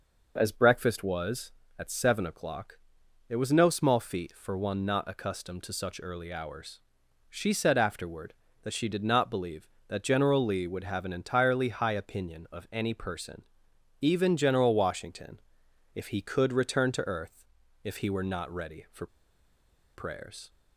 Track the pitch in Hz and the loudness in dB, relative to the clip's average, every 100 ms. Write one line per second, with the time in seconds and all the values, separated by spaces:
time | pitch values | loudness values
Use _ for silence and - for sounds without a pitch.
0 | _ _ _ - 110 - 120 123 123 - | _ _ _ 0 0 6 6 8 2 0
1 | 98 87 87 127 - - _ - 85 - | -2 -2 -2 -6 -10 -20 _ -12 -8 0
2 | 123 107 85 - 82 78 - - - _ | 2 2 -2 -6 -8 -8 -12 -20 -20 _
3 | _ _ _ 117 127 151 175 - 147 120 | _ _ _ -2 4 6 6 6 4 4
4 | - 92 85 - - 95 101 98 98 101 | 2 -6 -6 -12 -6 -2 0 0 0 -2
5 | - - 104 92 - 90 - 95 92 - | -2 -6 -6 -6 -10 -12 -8 -6 -6 -8
6 | 87 87 85 90 78 76 - - _ _ | -10 -10 -8 -8 -8 -12 -16 -20 _ _
7 | _ _ _ - 202 208 165 127 107 - | _ _ _ -4 0 2 4 4 2 0
8 | 87 82 - _ _ _ 107 - 113 101 | -10 -8 -12 _ _ _ -10 -4 -4 -2
9 | 107 120 113 107 87 78 _ _ - 104 | 2 2 2 -4 -6 -10 _ _ -8 -6
10 | - 131 143 139 117 95 87 92 98 95 | 2 4 6 4 2 0 -2 -4 -4 -6
11 | 92 90 - 123 127 127 127 107 113 104 | -4 -8 0 2 4 2 -2 0 0 0
12 | - 101 90 80 80 87 - 113 113 113 | -4 -6 -6 -10 -14 -14 -10 -4 -4 -4
13 | - 80 - - _ _ _ _ _ _ | -8 -8 -10 -14 _ _ _ _ _ _
14 | 143 175 185 165 143 131 123 107 92 - | 2 4 2 4 4 6 6 6 2 0
15 | - - - - _ _ _ _ _ - | -12 -14 -16 -18 _ _ _ _ _ -12
16 | - 101 - - 131 123 123 - 127 123 | -6 -6 -2 0 2 2 0 2 0 0
17 | 107 87 82 - _ _ _ _ 107 - | -4 -6 -8 -18 _ _ _ _ -10 -4
18 | 101 98 95 92 87 87 80 92 - - | -2 -2 -2 -4 -6 -8 -10 -12 -20 -14
19 | 87 _ _ _ _ _ _ _ _ - | -14 _ _ _ _ _ _ _ _ -12
20 | 85 - - - - _ _ | -10 -10 -14 -18 -20 _ _